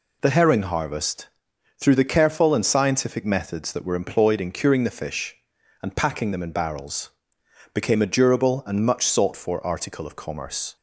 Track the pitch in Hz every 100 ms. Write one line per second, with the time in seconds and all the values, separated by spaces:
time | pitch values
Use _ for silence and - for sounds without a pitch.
0 | _ _ 143 139 165 120 92 85 78 76
1 | - - - _ _ _ _ _ - 131
2 | 131 165 156 151 160 135 101 135 135 135
3 | - 117 104 95 - 82 - - 90 87
4 | 87 - 110 107 90 - 143 131 117 -
5 | 73 - - _ _ _ _ _ 98 -
6 | 151 - 110 92 85 82 82 73 69 -
7 | - _ _ _ _ _ - - - 110
8 | 101 127 127 127 127 131 107 101 113 -
9 | - - 98 - - 87 90 82 - -
10 | 76 - - 76 67 - - -